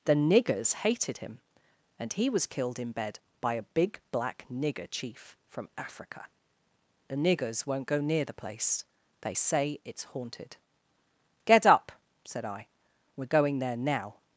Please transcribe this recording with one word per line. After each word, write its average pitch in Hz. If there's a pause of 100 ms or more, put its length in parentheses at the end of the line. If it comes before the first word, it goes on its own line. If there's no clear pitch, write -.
The 151
niggers 147
hated -
him, 110 (600)
and 117
he 240
was 226
killed 123
in 120
bed 107 (200)
by 120
a 113
big - (120)
black 120
nigger 135
chief - (140)
from 110
Africa. - (840)
The 139
niggers 143
won't 135
go 147
near 147
the -
place. - (360)
They 101
say 147
it's -
haunted." - (880)
"Get 220
up," - (340)
said 117
I; 104 (500)
"we're 135
going 143
there 127
now." 120 (180)